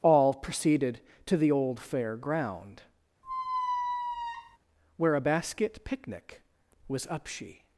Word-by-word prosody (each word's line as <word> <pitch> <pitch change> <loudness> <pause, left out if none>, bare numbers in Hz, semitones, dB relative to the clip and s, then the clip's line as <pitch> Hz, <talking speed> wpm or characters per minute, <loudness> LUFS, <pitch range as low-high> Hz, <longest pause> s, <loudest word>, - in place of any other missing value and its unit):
All 145 -5 +9
proceeded 135 -3 +1 0.3
to 190 - +4
the 155 -2 +5
old 130 -3 +2
fair 120 -7 -3
ground, 120 - -4 2.1
where 165 -2 +4
a 145 - +2
basket 160 +9 0
picnic 275 - -9 0.4
was - - -4
upshe. - - -8
145 Hz, 100 wpm, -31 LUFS, 130-165 Hz, 2.1 s, All